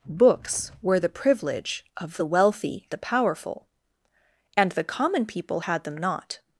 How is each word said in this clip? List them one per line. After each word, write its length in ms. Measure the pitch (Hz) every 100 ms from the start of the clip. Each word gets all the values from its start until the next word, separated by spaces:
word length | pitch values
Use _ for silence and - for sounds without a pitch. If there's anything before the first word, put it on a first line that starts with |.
Books 640 | - 160 247 180 - - - -
were 180 | 190 185
the 100 | 170
privilege 760 | - 269 269 147 120 - - _ -
of 200 | 160 -
the 80 |
wealthy 640 | 151 175 202 208 147 - _
the 80 | -
powerful; 680 | - 247 220 - - - _ _ _ _ _ _ _ _ _ 208
and 160 | 190
the 120 | 202
common 420 | - - 302 381 220
people 360 | - - 165
had 260 | 165 165
them 120 | 151 151
not. 440 | 180 165 _ - _